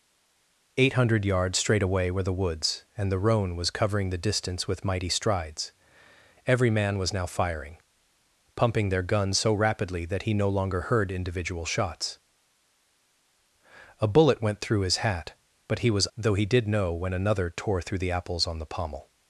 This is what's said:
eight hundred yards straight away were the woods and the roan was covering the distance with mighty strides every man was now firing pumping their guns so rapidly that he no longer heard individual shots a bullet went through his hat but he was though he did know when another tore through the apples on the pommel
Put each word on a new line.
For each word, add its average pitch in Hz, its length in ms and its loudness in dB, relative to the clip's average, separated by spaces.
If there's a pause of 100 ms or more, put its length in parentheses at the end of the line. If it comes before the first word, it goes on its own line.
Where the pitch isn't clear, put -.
(760)
eight 131 160 4
hundred 113 320 4
yards 92 320 2
straight 107 240 2
away 92 280 2
were 95 120 -2
the 92 100 0
woods 90 540 -4 (100)
and 98 160 -2
the 95 60 0
roan 98 380 2
was 85 140 -2
covering 101 400 0
the 92 80 -2
distance 90 500 -4
with 95 160 -4
mighty 92 260 -2
strides 85 640 -2 (760)
every 123 240 4
man 104 280 2
was 92 140 -2
now 92 140 -2
firing 80 520 -4 (760)
pumping 110 340 2
their 92 120 0
guns 98 360 0
so 110 160 2
rapidly 98 500 -2
that 90 200 -4
he 110 100 0
no 101 160 2
longer 95 420 -2
heard 104 180 2
individual 90 540 -6
shots - 540 -6 (1800)
a 110 80 2
bullet 131 340 6
went 104 180 -2
through 104 220 0
his 90 160 0
hat 95 340 -2 (340)
but 120 120 -2
he 120 120 2
was 101 280 2
though 110 160 2
he 104 120 2
did 110 220 2
know 104 260 2
when 90 200 -4
another 95 360 0
tore 92 320 -2
through 95 180 -6
the 90 120 -2
apples 87 340 -2
on 82 140 -6
the 80 60 -8
pommel 73 460 -8 (180)